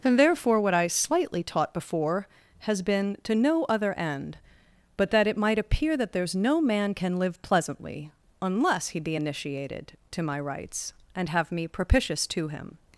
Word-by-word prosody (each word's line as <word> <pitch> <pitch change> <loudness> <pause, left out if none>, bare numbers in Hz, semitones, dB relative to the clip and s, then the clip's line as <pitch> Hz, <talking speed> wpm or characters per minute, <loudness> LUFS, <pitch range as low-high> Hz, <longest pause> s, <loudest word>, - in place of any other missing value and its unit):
And 255 -1 +5
therefore, 280 -7 +6
what 200 -3 +2
I 175 0 +4
slightly 290 - +1
taught 155 -2 -1
before 170 +2 -2 0.3
has 210 -3 -1
been 200 +1 0
to 220 - 0
no 300 +8 +3
other 215 -3 +1
end 145 - -5 0.6
but 195 - +3
that 215 -1 +6
it 215 - +1
might 215 +1 +2
appear 300 +9 0
that 230 -7 -2
there's 180 -1 -1
no 265 - +3
man 205 -7 +2
can 180 -1 -2
live 185 -1 -2
pleasantly 150 -3 -2 0.3
unless 195 - +1
he 175 - -5
be 160 0 -4
initiated 145 -2 -6 0.2
to 175 - -5
my 145 -3 -3
rites 145 -1 -6 0.2
and 180 -2 -3
have 170 0 0
me 165 -1 -4
propitious 180 - +1
to 165 -5 -3
him. 150 -2 -12
185 Hz, 175 wpm, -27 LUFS, 165-215 Hz, 0.6 s, therefore